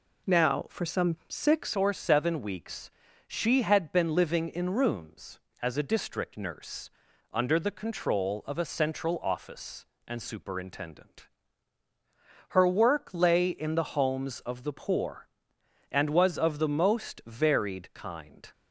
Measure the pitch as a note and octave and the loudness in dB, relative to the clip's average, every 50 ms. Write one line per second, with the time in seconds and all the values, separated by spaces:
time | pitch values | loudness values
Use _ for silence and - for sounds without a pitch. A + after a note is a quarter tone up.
0 | _ _ _ _ _ F#3+ F3+ E3+ E3 C#3+ C#3 - - - - - F3 - - F#3+ | _ _ _ _ _ 2 4 4 4 4 2 0 -4 -8 -6 -6 -6 -2 0 2
1 | F3+ F3 E3 _ _ _ - - - D4 D#4+ D#4+ - - - G3+ G3 G3+ F#3+ - | 2 2 0 _ _ _ -14 0 4 4 4 4 2 -6 -2 0 2 0 0 -2
2 | - - D3+ D3 C#3+ E3+ E3+ D3 G2+ G#2 F#2+ E2+ _ - - - - - _ _ | 4 4 4 4 4 2 -2 0 -4 -4 -4 -6 _ -12 -14 -14 -16 -18 _ _
3 | _ _ _ _ _ _ - - - A3 B3+ C4+ G#3+ E3+ G#3 G3+ F3 D3 - F3+ | _ _ _ _ _ _ -8 -2 2 2 2 2 4 4 4 4 4 2 0 2
4 | E3+ E3 D#3 F3 F3 D3 E3 E3 E3 E3 - F3 F3 F3+ F#3+ A#3 C#4 G3 A#2+ F2+ | 2 4 2 2 2 2 2 -2 -2 -2 -4 -2 -2 -2 0 0 0 0 0 -2
5 | D#2+ D#2 - - - - - _ _ _ _ _ - B2+ A#2+ C#3 D3 C3+ A3 G#3 | -6 -12 -18 -20 -20 -20 -20 _ _ _ _ _ -4 -2 -2 -2 0 0 0 -2
6 | - - - A2 F2 _ - G#2+ G2+ F2+ D#2+ - - - - - - - _ _ | -2 -4 -4 -4 -4 _ -6 -6 -6 -6 -6 -8 -14 -14 -14 -14 -14 -16 _ _
7 | _ _ _ _ _ _ - A2 B2 B2 D3+ E3 D#3+ G3+ G3 - - A3+ A3 - | _ _ _ _ _ _ -2 -2 0 2 0 0 0 -4 -6 -6 -8 -8 -8 -4
8 | - C#3+ A2 G2+ F#2+ F#2+ G#2 G#2+ - - C#3+ D#3 E3+ - - - D3+ D#3 D#3 - | -2 0 0 0 0 -2 -2 -4 -6 -6 -6 -6 -6 -6 -2 -2 -2 -2 -2 -4
9 | - E3 F3 - - F#2+ F2+ - - - - - - - - - - _ _ _ | -4 -4 -4 -2 -2 -2 -2 -2 -4 -16 -14 -14 -14 -14 -16 -16 -20 _ _ _
10 | _ - A#2+ A#2 - - A2+ G2 _ G2+ F#2+ F#2 F2+ F#2 - - F2+ E2 D#2 D#2+ | _ -8 -8 -8 -6 -8 -10 -8 _ -6 -6 -6 -6 -8 -10 -10 -10 -10 -12 -16
11 | - _ _ - - _ _ _ _ _ _ _ _ _ _ _ _ _ _ _ | -20 _ _ -20 -20 _ _ _ _ _ _ _ _ _ _ _ _ _ _ _
12 | _ _ _ _ _ _ - - - _ - F#3 F#3 F3+ F3+ G3 A3+ B3 C#4+ D4 | _ _ _ _ _ _ -20 -20 -20 _ 4 4 6 6 4 4 4 4 4 2
13 | - - - E3+ F3+ E3+ E3+ F3 F3+ F#3 - - D#3 D#3 D#3+ E3 D#3 - - D3+ | -2 -8 0 2 4 6 6 4 2 0 -2 -2 -4 0 0 0 -2 -2 0 0
14 | C3+ C3 C3 C3 C3+ C3+ - - - A#2+ B2+ B2 B2 D3 C#3 - - - F#3+ C3 | 0 2 0 -2 -4 -6 -8 -8 -8 -8 -8 -6 -6 -8 -8 -6 -4 -2 0 0
15 | F#2 D#2 C#2+ - - _ _ _ _ _ _ _ _ _ _ _ _ _ - C#3 | 0 -4 -6 -12 -20 _ _ _ _ _ _ _ _ _ _ _ _ _ 0 0
16 | D3 D3 D3+ E3+ F3+ F#3+ D#3+ - E3 E3 D3+ D3 D#3+ D3 D3 D3+ E3+ G3+ A3+ A3+ | 0 4 4 4 2 2 2 0 0 0 0 0 -2 0 0 2 2 2 0 0
17 | - - - - - A#2 A2 A#2 D3+ D#3 D3 B2 G#2 G2+ F#2+ F#2 F2+ - _ - | -4 -12 -14 -16 -16 -16 -4 0 2 2 2 2 0 -2 -4 -8 -10 -14 _ -10
18 | - G2 F2 D#2+ D2+ D2+ D2 D2+ - - _ _ _ _ | -10 -8 -8 -8 -12 -14 -20 -20 -20 -20 _ _ _ _